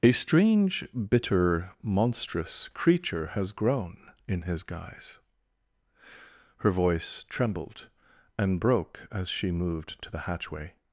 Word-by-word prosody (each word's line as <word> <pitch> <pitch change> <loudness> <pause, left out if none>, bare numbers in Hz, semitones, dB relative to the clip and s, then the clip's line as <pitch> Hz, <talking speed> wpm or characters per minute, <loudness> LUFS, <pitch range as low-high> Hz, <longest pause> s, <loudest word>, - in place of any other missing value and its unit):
A 120 +1 +10
strange, 195 - +5 0.3
bitter, 90 -7 +2
monstrous 115 +3 -1
creature 170 - +2
has 95 -1 -2
grown 110 -3 -2 0.2
in 90 -3 -2
his 90 -1 -4
guise." - - -11 1.4
Her 105 - +4
voice 90 -3 0
trembled - - -4 0.5
and 95 -3 +1
broke 115 -8 0
as 90 -1 -5
she 95 +1 -1
moved 85 -2 -4
to - - -11
the - - -7
hatchway. 75 +3 -7
95 Hz, 115 wpm, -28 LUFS, 85-120 Hz, 1.4 s, A